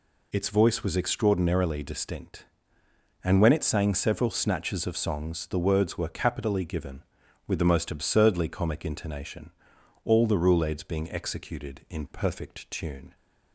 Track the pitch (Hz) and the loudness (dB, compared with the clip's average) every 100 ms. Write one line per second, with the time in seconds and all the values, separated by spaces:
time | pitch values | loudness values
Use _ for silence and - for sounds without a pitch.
0 | _ _ _ 101 - 107 113 - 98 87 | _ _ _ -6 -2 4 4 4 -2 -2
1 | 82 - 107 95 87 90 87 76 71 - | -2 2 2 4 2 2 0 -2 -6 -8
2 | - 80 82 - - _ _ _ _ _ | -8 -10 -10 -20 -20 _ _ _ _ _
3 | _ _ 92 95 110 160 - 107 101 98 | _ _ 2 6 6 6 0 0 0 0
4 | 110 101 117 - - 85 - 92 90 85 | -2 0 -2 -2 -2 -4 -4 -6 -6 -6
5 | 87 76 78 82 - 92 90 98 92 - | -6 -4 -6 -8 -4 0 2 2 2 -2
6 | 82 - 120 - 107 98 90 82 73 67 | -6 0 -2 0 -4 -4 -4 -6 -8 -14
7 | _ _ _ _ - 87 87 85 - 78 | _ _ _ _ -6 2 4 4 2 -8
8 | - 110 110 87 80 - 82 78 80 76 | 0 4 4 4 -4 -2 -4 -2 -6 -6
9 | 80 73 71 - 78 _ _ _ _ _ | -8 -8 -10 -14 -16 _ _ _ _ _
10 | - 113 117 98 90 87 78 76 - 80 | 2 4 4 4 6 4 2 -4 -4 -6
11 | 82 87 - - - 76 71 67 _ 80 | -4 -6 -6 -10 -8 -10 -10 -12 _ -8
12 | 76 - 92 - 80 - - - 78 69 | -8 -4 -4 -4 -12 -12 -12 -8 -8 -8
13 | 76 _ _ _ _ | -14 _ _ _ _